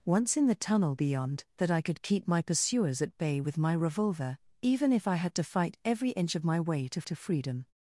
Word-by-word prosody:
Once 210 - +3
in 295 -2 +4
the 230 - +4
tunnel 195 -11 +1
beyond 140 -1 -2
that 180 -2 +1
I 165 -1 +3
could 160 -1 -4
keep 200 +1 0
my 170 -2 +2
pursuers 165 - +2
at 150 - -3
bay 150 -4 -1
with 145 +2 -5
my 160 +1 +2
revolver, 165 -5 -1 0.2
even 260 +2 +3
if 215 -4 +1
I 190 -2 +2
had 175 0 -2
to 175 - 0
fight 175 +3 -1
every 235 +2 0
inch 175 -5 -1
of 170 - -4
my 165 0 +2
way 160 -6 -1
to 170 +6 -5
to 170 +2 -6
freedom. 135 -6 -4
170 Hz, 230 wpm, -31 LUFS, 150-205 Hz, 0.2 s, in